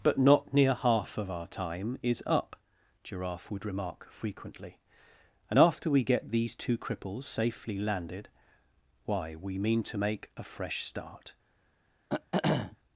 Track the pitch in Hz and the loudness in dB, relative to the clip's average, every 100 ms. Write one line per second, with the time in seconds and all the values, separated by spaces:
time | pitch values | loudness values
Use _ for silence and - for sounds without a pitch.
0 | 151 135 135 - - 143 135 123 127 110 | 2 4 6 6 4 4 4 4 2 2
1 | - - 95 87 85 - 90 87 104 - | 0 -6 -4 -6 -8 -6 -4 -4 -4 -2
2 | 120 117 - 160 - - _ _ _ _ | -2 -2 0 0 0 -20 _ _ _ _
3 | - 92 92 87 - 98 107 95 92 - | -10 -6 -4 -6 -6 -6 -4 -4 -6 -8
4 | - - 107 - 101 - 92 - _ _ | -18 -8 -6 -6 -14 -12 -14 -14 _ _
5 | - - _ _ _ 113 170 - 160 143 | -20 -20 _ _ _ 6 6 6 2 2
6 | 117 120 135 113 113 - - 117 - 110 | 4 0 2 0 0 -4 -2 -2 -2 -6
7 | 98 104 - - 117 - - 98 104 98 | -6 -8 -6 -2 -2 -2 -6 -2 0 -2
8 | 87 92 104 _ _ _ _ _ _ _ | -4 -8 -12 _ _ _ _ _ _ _
9 | - 101 80 80 98 95 107 113 107 104 | -2 -2 -2 -6 -6 0 2 2 2 0
10 | 104 107 - - 98 - 92 - - - | 0 -2 -8 -12 -12 -8 -6 -4 -6 -8
11 | 80 80 - _ _ _ _ _ _ _ | -10 -14 -18 _ _ _ _ _ _ _
12 | _ - _ 185 - 139 95 - _ | _ -8 _ 2 2 2 -2 -12 _